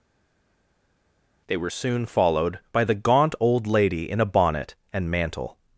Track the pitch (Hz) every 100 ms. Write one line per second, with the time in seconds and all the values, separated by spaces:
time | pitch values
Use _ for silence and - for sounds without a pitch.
0 | _ _ _ _ _ _ _ _ _ _
1 | _ _ _ _ _ 92 87 - 127 120
2 | 117 - 87 78 85 92 _ 117 113 104
3 | 120 131 156 - 117 123 107 107 101 85
4 | 82 104 104 98 87 78 - - _ 101
5 | 85 87 82 73 60 _ _